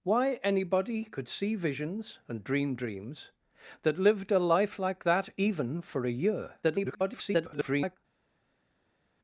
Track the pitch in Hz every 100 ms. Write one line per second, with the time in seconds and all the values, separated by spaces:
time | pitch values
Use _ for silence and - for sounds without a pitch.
0 | 180 226 269 254 202 196 180 185 196 226
1 | 220 - 127 - 208 220 170 107 151 208
2 | 220 - - 113 101 139 143 123 120 98
3 | 107 156 - _ _ _ - - 156 151
4 | 196 214 190 196 175 170 202 - 185 180
5 | 170 175 190 - 202 175 120 165 - 139
6 | 123 123 185 175 92 - 160 165 196 -
7 | 190 - - 180 165 147 - 143 180 _
8 | _ _ _ _ _ _ _ _ _ _
9 | _ _